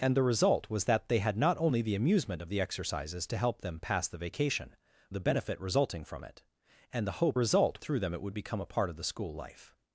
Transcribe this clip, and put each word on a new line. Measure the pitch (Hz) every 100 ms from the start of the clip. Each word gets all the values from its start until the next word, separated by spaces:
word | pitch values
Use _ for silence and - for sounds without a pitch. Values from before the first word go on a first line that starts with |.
And | 131 131
the |
result | 127 113 190 95 -
was | 107
that | - 110 -
they | 117
had | 107 101
not | 151 175
only | 160 120
the | 110
amusement | 98 131 208 123 85
of | 82
the | 98
exercises | 92 - 82 82 78 87 -
to | 104
help | 120 120
them | 92 80
pass | - 95 -
the | 82
vacation, | 85 - 147 - - _ _ _ _
the | 98
benefit | 95 131 - 92
resulting | 92 110 139 82
from | 76 69
it, | - - _ _ _ _ _
and | 120 101
the | -
hope | 170
result | 123 117 190 113 -
through | - 139
them | 92
it | 85
would | 98
become | 104 - 104
a | 90
part | - 92
of | 78
the |
school | - - 92
life. | 78 69 - - _ _